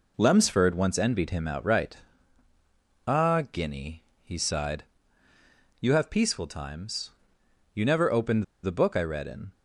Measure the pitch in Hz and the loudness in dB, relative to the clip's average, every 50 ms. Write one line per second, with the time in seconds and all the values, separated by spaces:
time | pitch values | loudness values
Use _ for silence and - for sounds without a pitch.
0 | _ _ _ - 104 127 175 220 214 - - 101 90 90 85 87 95 95 - - | _ _ _ 2 4 6 6 6 4 4 4 4 4 4 4 2 0 0 2 0
1 | 101 117 123 95 85 - - 85 80 78 76 71 - 98 110 101 76 - - - | 0 0 0 0 -2 -2 -2 -4 -4 -4 -4 -2 0 0 0 0 0 -4 -12 -20
2 | - _ _ _ _ _ _ _ _ _ _ _ _ _ _ _ _ _ _ _ | -20 _ _ _ _ _ _ _ _ _ _ _ _ _ _ _ _ _ _ _
3 | _ - 135 151 160 165 165 165 147 - - 87 82 76 71 69 67 78 80 82 | _ -2 0 2 2 2 2 0 -2 -4 -6 -4 -4 -4 -6 -8 -8 -10 -12 -14
4 | _ _ _ _ _ - 90 82 - - 85 76 73 73 76 78 - _ _ _ | _ _ _ _ _ -10 -6 -4 -2 -2 -2 -2 -2 -4 -4 -6 -10 _ _ _
5 | _ _ _ _ _ _ _ _ _ _ _ _ _ _ _ _ - 120 139 156 | _ _ _ _ _ _ _ _ _ _ _ _ _ _ _ _ 0 2 2 2
6 | 156 - - 202 226 - - - 85 73 - 78 71 69 73 80 95 110 - - | 2 0 0 0 0 0 -2 -6 -8 -10 -8 -10 -10 -10 -10 -12 -10 -10 -8 -10
7 | - - _ _ _ _ _ _ _ _ _ _ _ _ _ 104 107 127 156 160 | -10 -12 _ _ _ _ _ _ _ _ _ _ _ _ _ -2 0 0 2 2
8 | 170 139 - 120 117 - 110 110 101 _ _ _ - 92 85 95 175 196 - 92 | 2 2 2 0 0 2 0 0 0 _ _ _ -6 -4 0 0 0 0 2 -2
9 | 85 80 76 73 71 76 64 53 - 98 _ _ | -2 -2 -4 -6 -8 -8 -12 -12 -14 -16 _ _